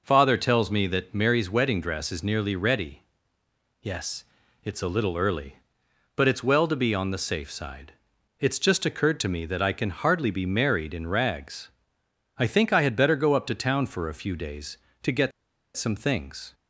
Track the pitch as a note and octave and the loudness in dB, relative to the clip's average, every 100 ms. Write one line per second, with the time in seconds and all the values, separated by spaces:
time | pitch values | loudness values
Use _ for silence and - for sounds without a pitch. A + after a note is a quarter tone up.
0 | - C#3 C3+ A2+ - A#2 G2+ G#2 G2 F#2 | 6 6 6 4 4 2 2 0 2 0
1 | - G2+ A2 A#2+ F#2 A2 C3+ F#2+ E2+ D#2 | -2 0 2 2 2 0 2 0 -2 -4
2 | - F2 G2 A2 G2+ F#2 G#2 B2+ D#2 - | -4 -4 -2 0 0 0 0 0 -4 -12
3 | _ _ _ _ _ _ _ _ G#2 F2 | _ _ _ _ _ _ _ _ -8 -6
4 | - - - _ _ _ G#2+ - F#2 G2 | -8 -10 -14 _ _ _ -10 -6 -2 -2
5 | G#2 E2+ G2 E2 C#2 - _ _ _ _ | -2 0 0 -2 -8 -18 _ _ _ _
6 | _ - C3+ B2 A#2+ C#3+ E3 D3 A#2+ G2+ | _ 0 2 2 2 4 2 0 0 0
7 | F#2+ F#2 - E2+ D2 - C#2+ C#2 D2 _ | -2 -4 -4 -6 -6 -10 -10 -12 -18 _
8 | _ _ _ _ C3+ - - F3+ - - | _ _ _ _ -2 2 2 2 -2 0
9 | D3+ D#3 G2+ E2+ E2 F2+ G2 F#2+ G#2+ E2+ | 0 2 -2 -2 -2 0 0 0 -4 0
10 | D3+ F3 B2+ F#2 F#2 G2+ C#3 G2 D#2 E2 | 0 2 0 0 0 0 2 0 -2 -6
11 | E2 G2+ B2 D2+ C#2 - - _ _ _ | -2 0 0 -2 -10 -16 -18 _ _ _
12 | _ _ _ - C#3+ G3+ A3 F#3 C#3+ A2 | _ _ _ -2 2 4 4 4 2 4
13 | C#3+ D3+ D3+ C#3 - A2 B2+ C3+ C3+ - | 2 4 2 2 0 -4 0 0 -2 -2
14 | D#2+ D#2 G2+ E2+ D#2 D2 D2 - _ _ | -4 -4 -6 -6 -6 -8 -12 -16 _ _
15 | - C3 C3+ _ _ _ _ - A#2 G#2 | -4 0 -2 _ _ _ _ -6 -4 -2
16 | C#3+ A2+ C2+ - - _ | -2 -2 -6 -14 -16 _